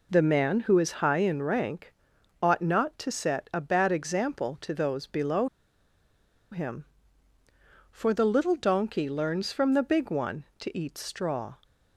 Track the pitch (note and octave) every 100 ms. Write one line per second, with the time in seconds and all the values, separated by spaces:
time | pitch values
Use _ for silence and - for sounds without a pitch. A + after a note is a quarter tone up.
0 | _ F#3 D#3 D3 C#3 G#3+ A3+ F3+ D#3+ -
1 | D#3 D3 G3 D3 C#3+ A#3 B2 D#3+ - _
2 | _ _ _ _ F3 E3+ E3+ F3+ D4 -
3 | - - D#3+ C#3 - E3+ D3 F3+ F#3+ E3+
4 | D3+ F3+ C4 C#4+ A#2+ D3+ - D3+ D3 C3+
5 | - D3+ C#3+ E3+ C4 _ _ _ _ _
6 | _ _ _ _ _ F3+ C#3 A#2+ - _
7 | _ _ _ _ _ _ _ - _ -
8 | A3+ A3 A3 A#3 E4 E4+ G3+ F#3+ G#3+ -
9 | C#3 C#3+ D#3 E3+ G3 - C4+ C4+ C4+ D#4+
10 | C4 D3 A#2 A#2+ - _ - F#3+ D3+ -
11 | - - F3+ C3 G#2+ C3 _ _ _